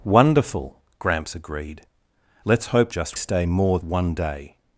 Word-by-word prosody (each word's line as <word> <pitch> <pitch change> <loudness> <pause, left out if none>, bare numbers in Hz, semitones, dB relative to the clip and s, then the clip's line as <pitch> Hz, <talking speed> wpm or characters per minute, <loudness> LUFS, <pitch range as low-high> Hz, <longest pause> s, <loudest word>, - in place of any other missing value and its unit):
"Wonderful!" 125 +6 +4 0.2
Gramps 80 -3 -2
agreed. 75 -2 -10 0.6
"Let's 115 +2 +2
hope 120 -1 +3
just - - -5
stay 90 -1 -1
more 95 0 +2
one 90 0 -1
day!" 75 -4 -6
90 Hz, 125 wpm, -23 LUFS, 80-110 Hz, 0.6 s, Wonderful